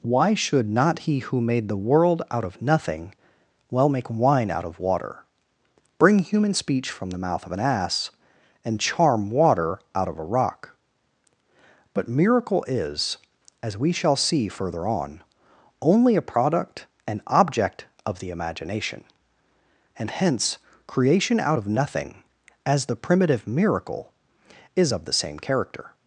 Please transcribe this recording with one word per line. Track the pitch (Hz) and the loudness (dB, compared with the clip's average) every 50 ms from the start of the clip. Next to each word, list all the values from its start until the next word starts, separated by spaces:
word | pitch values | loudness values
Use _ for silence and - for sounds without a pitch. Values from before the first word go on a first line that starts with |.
Why | - 117 120 127 156 202 220 | -2 2 2 4 4 4 2
should | 196 - - - 135 113 | 0 0 0 0 0 2
not | 104 104 120 135 170 160 - | 2 2 2 2 2 0 -2
He | - 165 147 131 | -2 -2 -2 -2
who | - - - 127 | -4 -4 -2 -2
made | 117 117 117 120 107 | 0 0 0 0 -2
the | 101 104 | -2 -4
world | 98 98 113 139 156 170 175 170 165 - _ | -4 2 4 4 6 6 4 2 0 -4 _
out | 120 117 95 | -4 -6 -6
of | 90 - - | -6 -8 -6
nothing, | 113 131 156 156 - - 78 78 82 92 - _ _ _ _ _ _ _ _ _ _ _ | 0 2 2 2 2 -4 -8 -8 -10 -14 -18 _ _ _ _ _ _ _ _ _ _ _
well | 123 123 135 | 2 2 4
make | 147 139 131 - - | 4 2 0 -4 -6
wine | 117 110 120 135 147 131 113 98 | -4 2 4 4 4 4 2 0
out | 85 85 87 | -2 -4 -4
of | 87 82 - | -8 -10 -4
water, | 90 92 92 87 - - - - _ _ _ _ _ _ _ _ _ _ _ _ _ _ _ _ | -2 0 0 -2 -2 -8 -14 -16 _ _ _ _ _ _ _ _ _ _ _ _ _ _ _ _
bring | 151 185 208 202 | 6 6 6 4
human | 175 - 208 214 214 208 190 | 2 2 0 0 0 0 -2
speech | - - - 143 131 131 - | -4 -2 -2 -2 -2 -2 -6
from | - - - 92 | -10 -8 -8 -8
the | 90 90 | -6 -6
mouth | 92 90 87 87 - | -4 -4 -4 -6 -6
of | 85 | -8
an | 87 95 | -6 -2
ass, | 117 139 131 104 92 - - - - - _ _ _ _ _ _ _ _ _ _ _ | 0 0 0 0 -2 -2 -2 -4 -4 -6 _ _ _ _ _ _ _ _ _ _ _
and | 120 113 107 | -6 -4 -2
charm | - - - - 170 147 123 107 101 101 | -4 -4 0 2 4 4 4 2 -2 -2
water | 113 135 165 160 120 87 82 80 92 - _ _ _ | 2 4 4 4 4 4 2 -2 -4 -6 _ _ _
out | 95 92 | -4 -4
of | 90 78 | -4 -6
a | 82 78 | -8 -6
rock? | 82 107 127 120 - - _ - - _ _ _ _ _ _ _ _ _ _ _ _ _ _ _ _ _ _ _ - _ _ _ _ _ | -2 0 0 0 0 -4 _ -20 -20 _ _ _ _ _ _ _ _ _ _ _ _ _ _ _ _ _ _ _ -20 _ _ _ _ _
But | - - | -6 -4
miracle | - 120 135 175 220 247 247 240 - - - - | -2 0 2 4 4 4 2 2 0 -2 -2 -2
is, | - 131 117 82 73 73 76 - - - - _ _ _ _ _ - _ _ | -2 -4 -4 -4 -4 -4 -6 -6 -6 -8 -10 _ _ _ _ _ -20 _ _
as | - 113 98 | -10 -10 -6
we | 101 131 170 | -2 -2 -2
shall | 170 - - 160 139 | -2 2 2 2 2
see | 135 - - 175 147 110 | 2 0 0 0 0 0
further | 92 - - 98 90 85 82 85 | -2 -4 -6 -6 -6 -4 -4 -4
on, | 104 113 85 71 71 76 85 - _ _ _ _ _ _ _ _ _ _ _ | -2 -2 -2 -4 -6 -10 -18 -20 _ _ _ _ _ _ _ _ _ _ _
only | 139 151 190 233 247 254 220 | 2 4 4 6 6 4 2
a | 165 | 2
product | - - - 117 123 147 165 170 - _ _ - - _ _ _ _ | -2 -2 -2 0 0 2 0 -2 -4 _ _ -20 -20 _ _ _ _
and | - 107 107 _ | -6 -6 -6 _
object | - 123 156 196 151 127 117 101 92 - - - _ _ _ _ | 2 4 4 4 4 2 0 0 0 -2 -8 -20 _ _ _ _
of | - 98 - | -6 -6 -6
the | 101 90 | -8 -10
imagination, | 85 85 85 82 82 - 76 85 104 107 - - - - - _ _ _ _ _ _ _ _ _ _ _ _ _ _ _ _ _ _ | -8 -6 -6 -6 -6 -8 -8 -6 -6 -6 -6 -6 -10 -12 -18 _ _ _ _ _ _ _ _ _ _ _ _ _ _ _ _ _ _
and | - 120 110 | -8 -8 -8
hence | - - 185 180 135 104 - - - - _ _ _ _ _ | -2 0 2 2 2 2 -2 -4 -4 -8 _ _ _ _ _
creation | - - 135 123 131 160 196 - - 240 220 | -4 0 2 4 4 4 4 2 0 0 0
out | - 147 156 | 2 0 0
of | 127 98 | 0 0
nothing, | 101 107 127 143 - - - 71 - - - _ _ _ _ _ - _ _ _ | -2 0 0 0 -2 -4 -6 -6 -6 -14 -20 _ _ _ _ _ -20 _ _ _
as | 143 143 143 127 | 0 0 0 0
the | - 117 | -4 -6
primitive | - - - 175 190 190 160 135 107 - | -8 0 2 2 4 4 2 2 0 0
miracle, | 104 117 156 208 202 123 85 - - - - - - _ _ _ _ _ _ _ _ - - - _ _ | -4 -2 0 2 2 0 0 -2 -6 -10 -10 -10 -16 _ _ _ _ _ _ _ _ -20 -20 -20 _ _
is | 185 180 143 | 0 2 2
of | 113 85 80 | 0 -4 -4
the | - - | -4 -4
same | - - 82 73 76 | -4 -4 -4 -10 -10
character. | - - 135 123 95 - - - - - _ _ _ | -4 -2 0 0 0 -4 -8 -16 -16 -18 _ _ _